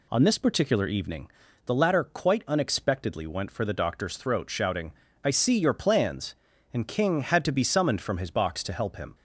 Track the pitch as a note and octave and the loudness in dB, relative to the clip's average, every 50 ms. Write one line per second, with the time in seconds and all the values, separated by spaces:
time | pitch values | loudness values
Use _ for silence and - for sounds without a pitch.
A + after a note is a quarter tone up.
0 | _ _ A2 A2+ C#3 G3+ A3+ - - B3 - - D3+ - B2 G2+ G2 D#2 G#2 G2+ | _ _ 2 4 4 4 4 2 0 0 2 2 2 2 2 2 2 0 0 -2
1 | F2 E2 E2 D2 - - _ _ - - _ _ _ - B2 C3 D#3+ E3+ F#3+ F3+ | -2 -4 -6 -8 -10 -16 _ _ -20 -20 _ _ _ -2 2 2 2 4 2 2
2 | C#3+ - _ - - F3+ G3+ A#3 - - D3+ D3+ C#3 - - - - - C3+ - | 0 -2 _ -2 2 2 2 2 0 -2 -2 -2 0 -2 -4 -2 0 0 -2 0
3 | - A2 E2+ D#2+ D#2+ D#2+ D#2 F#2 G2+ - - - A2+ G2+ G2+ - F2 E2+ - - | -2 -6 -6 -4 -8 -6 -6 -6 -6 -6 -4 -4 -2 -2 0 0 -2 -2 -2 -4
4 | G#2 E2+ - - - C3 A#2+ F#2+ C#2+ - - - G#2+ F#2 F2+ F2 E2 D#2 - _ | -8 -8 -8 -6 -4 -2 -2 -2 -2 -6 -4 -2 -2 0 0 -2 -6 -8 -12 _
5 | _ _ _ _ - C#3+ C#3 - - B3 B3 A3 E3 D3 A#2 - - F#3+ A3 F#3+ | _ _ _ _ -2 -2 0 0 2 2 2 4 4 2 0 2 0 2 2 4
6 | A#2+ F2+ C#2 C2+ - - - _ _ _ _ _ _ _ - B2 G#2+ - - - | 2 0 -2 -6 -10 -14 -14 _ _ _ _ _ _ _ -4 -4 -4 -2 -2 0
7 | G#3+ G3 E3+ D3 B2+ - E3+ F3 C#3+ D#3+ C#3 C#3 B2+ - - F#3+ F#3 D3+ A2 F2+ | 2 2 2 0 0 2 0 2 2 2 0 0 0 2 2 2 2 2 0 0
8 | - - G2+ F2 F#2+ F2 - A2+ G2 F2+ - - - - F#2 - A2+ F#2+ - - | -2 -4 -4 -4 -4 -2 0 0 0 0 -2 -6 -8 -6 -4 -4 -4 -6 -6 -10
9 | D2+ - A#1 _ | -12 -12 -12 _